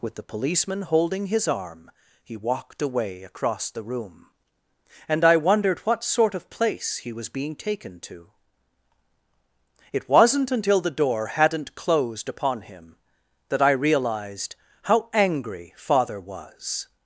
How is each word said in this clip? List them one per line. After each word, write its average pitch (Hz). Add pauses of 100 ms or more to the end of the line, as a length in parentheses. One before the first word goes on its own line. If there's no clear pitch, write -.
With 113
the -
policeman 170
holding 175
his 214
arm 90 (320)
he 117
walked 117
away 113
across 107
the 113
room, 107 (800)
and 160
I 170
wondered 190
what 220
sort 220
of 185
place -
he 120
was 110
being 147
taken 151
to. 87 (1600)
It 131
wasn't 240
until 202
the 165
door 127
hadn't 156
closed 131
upon 131
him 85 (520)
that 139
I 143
realized 123 (280)
how 226
angry 123
father 120
was. - (180)